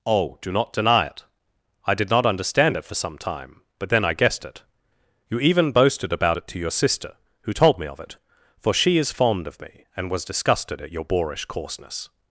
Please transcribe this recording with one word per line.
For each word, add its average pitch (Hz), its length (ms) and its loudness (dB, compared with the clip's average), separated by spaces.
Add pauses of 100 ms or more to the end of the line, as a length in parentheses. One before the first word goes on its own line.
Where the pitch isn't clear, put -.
Oh, 90 360 2
do 92 100 -6
not 104 220 -2
deny 110 320 4
it. - 180 -14 (640)
I 101 80 2
did 101 160 -2
not 120 160 4
understand 107 520 2
it 78 80 -8
for - 100 -12
some 78 220 -6
time, 69 440 -10 (180)
but 95 100 -8
then 110 160 2
I 82 80 0
guessed - 320 0
it. - 160 -16 (680)
You 117 100 -4
even 160 320 2
boasted 120 400 4
about 85 260 2
it - 140 -10
to 92 100 -10
your 82 120 -4
sister, - 420 -2 (280)
who 107 120 -6
told 151 260 4
me 78 80 -6
of 71 120 -12
it, - 180 -16 (420)
for 104 140 0
she 180 240 2
is 151 140 0
fond 101 360 0
of - 140 -14
me - 240 -18 (100)
and 92 160 -6
was 90 140 -4
disgusted - 560 -2
at 76 100 -12
your 80 140 -8
boorish 80 420 -2
coarseness. - 640 -12 (220)